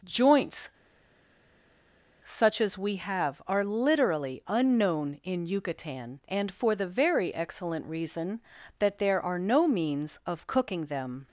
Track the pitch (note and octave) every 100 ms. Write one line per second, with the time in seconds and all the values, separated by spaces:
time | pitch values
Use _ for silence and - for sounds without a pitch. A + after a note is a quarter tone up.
0 | - - C4 C#4+ - - - _ _ _
1 | _ _ _ _ _ _ _ _ _ _
2 | _ _ - - A3 - G#3+ F#3+ G3+ G3
3 | G3+ F#3+ D3+ C3+ - G3 G3+ G#3+ C4 D#4
4 | A#3 D#3 C3+ C3 - A3 C4 A#3+ G3+ D#3
5 | D3 C#3+ F#3 F3+ E3+ G3 F#3+ D#3+ E3+ C3
6 | A#2 C#3 - G3 G3+ - A#3 G3+ F#3 F#3
7 | D#4+ D4+ F3 - E3 - F3 E3 - D#3+
8 | E3 E3+ E3+ A3 _ - - _ G3+ G3
9 | G3+ F#3+ F3 F3 F#3+ C4 E4+ G#3 D#3 C#3+
10 | D3+ - - E3+ - - - F3+ D3 C#3+
11 | C3 B2+ C3+